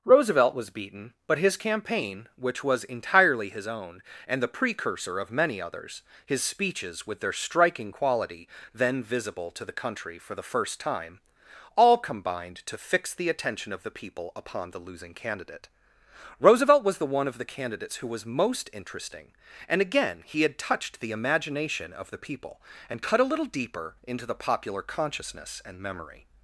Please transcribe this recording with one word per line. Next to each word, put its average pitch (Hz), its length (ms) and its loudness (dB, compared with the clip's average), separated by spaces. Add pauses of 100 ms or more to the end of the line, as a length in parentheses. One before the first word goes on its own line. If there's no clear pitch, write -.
Roosevelt 214 520 8
was 117 160 -4
beaten, 101 420 -10 (140)
but 156 100 4
his 185 200 4
campaign, 208 760 -2
which 123 280 -2
was 127 200 2
entirely 123 680 6
his 101 180 -8
own 95 340 -8 (260)
and 131 140 2
the 120 60 4
precursor 110 720 -2
of 95 100 -4
many 123 320 0
others, 85 400 -10 (240)
his 131 160 0
speeches - 640 -4
with 107 140 -6
their 98 140 -2
striking 165 580 2
quality 95 580 -2 (260)
then 123 300 0
visible 104 460 -4
to - 160 -12
the - 80 -10
country 92 440 -8
for - 160 -12
the 92 80 -8
first - 380 -4
time, 90 400 -6 (560)
all 240 220 10
combined 90 680 -6
to - 120 -8
fix - 360 -2
the 175 140 -4
attention 117 460 -4
of 92 80 -12
the 107 80 -8
people 87 440 -12
upon - 360 -8
the 90 80 -12
losing 87 340 -14
candidate. 90 560 -8 (720)
Roosevelt 247 420 8
was 196 140 2
the 156 100 -2
one 139 220 0
of 123 80 -6
the 117 80 -8
candidates 113 520 -8
who - 100 -8
was 113 180 -6
most 160 480 0
interesting, - 600 -14 (360)
and 180 140 2
again 185 420 0
he 151 180 -2
had 147 160 2
touched - 420 -4
the 113 120 -6
imagination 143 800 -2
of - 180 -12
the - 80 -10
people - 440 -12 (260)
and 117 140 -8
cut 226 180 2
a 262 80 4
little 277 180 -2
deeper 85 500 -8 (120)
into 123 160 -6
the 117 100 -6
popular 110 460 -2
consciousness - 840 -6
and 92 120 -14
memory. 92 480 -10 (180)